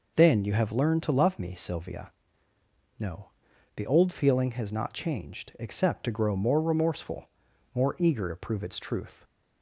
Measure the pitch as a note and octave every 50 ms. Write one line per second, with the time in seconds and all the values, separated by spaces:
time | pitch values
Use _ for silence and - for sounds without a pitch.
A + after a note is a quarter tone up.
0 | _ _ _ - E3 E3 B2+ G#2 G2 G2+ G2+ A2 A2+ G#2+ A2+ A#2+ C#3+ D#3+ D#3+ E3
1 | - - C#3 C3 D#3 F#3 F3+ - F#2 F2+ F2+ - - - F2 E2 E2+ F2 E2+ E2+
2 | F2+ - _ _ _ _ _ _ _ _ _ _ _ _ _ _ _ _ _ -
3 | A2 F#2+ E2 F#2 G2+ - _ _ _ _ _ _ _ _ _ - G#2 - C3 E3
4 | F#3 F3+ - - C#3+ C#3 B2+ B2+ B2+ B2+ A#2 A#2+ A2 G2+ G#2+ G#2+ A#2 - - -
5 | - E3+ D3 G#2 D#2+ D2 F#2 - - - - - A#2+ G#2 - - F#3 F3 A2+ -
6 | - B2 G#2 A2 A2 G#2 G2+ G2 G2 A#2 C#3 D#3 D#3+ E3 D#3+ D#3 D#3+ E3 D3+ -
7 | - - - - - _ _ _ _ _ _ _ _ _ _ B2 C3 C#3 - -
8 | F3 E3+ D3 A2+ G2 F2 E2 - - - A2+ G2 G#2 G2+ - - - - B2 F#2
9 | E2 - - - - _ _ _ _ _ _ _